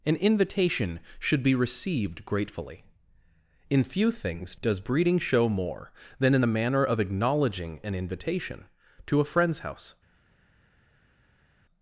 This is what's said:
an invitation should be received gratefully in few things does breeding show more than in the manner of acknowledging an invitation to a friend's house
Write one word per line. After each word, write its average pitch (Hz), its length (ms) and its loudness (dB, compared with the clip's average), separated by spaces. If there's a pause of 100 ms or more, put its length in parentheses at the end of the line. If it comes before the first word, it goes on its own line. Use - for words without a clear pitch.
an 151 100 2
invitation 170 840 2 (200)
should 143 240 0
be 131 120 4
received 123 680 -2
gratefully 90 580 -6 (840)
in 135 140 4
few 208 280 0
things 90 440 -6
does 104 240 -2
breeding 170 400 2
show 117 280 2
more 87 460 -4 (260)
than 131 140 6
in 135 80 6
the 127 80 4
manner 117 380 2
of 117 140 0
acknowledging 98 840 0
an 101 120 -4
invitation 92 720 -6 (420)
to 147 140 2
a 143 40 2
friend's 170 340 2
house - 360 -10 (1900)